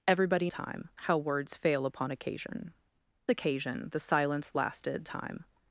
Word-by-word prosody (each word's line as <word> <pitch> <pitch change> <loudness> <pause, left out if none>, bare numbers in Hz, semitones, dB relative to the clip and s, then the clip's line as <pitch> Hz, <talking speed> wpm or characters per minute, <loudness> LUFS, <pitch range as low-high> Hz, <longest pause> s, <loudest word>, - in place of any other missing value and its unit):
Everybody 185 -1 +6
time 175 -1 -5
how 170 -3 +3
words 145 -1 -1
fail 145 -5 +3
upon 130 0 -2
occasion; 130 - -6 0.6
occasion 140 - +1
the 155 - -1
silence 145 -1 +2
lasted - - -1
time. - - -8
150 Hz, 125 wpm, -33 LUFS, 140-175 Hz, 0.6 s, Everybody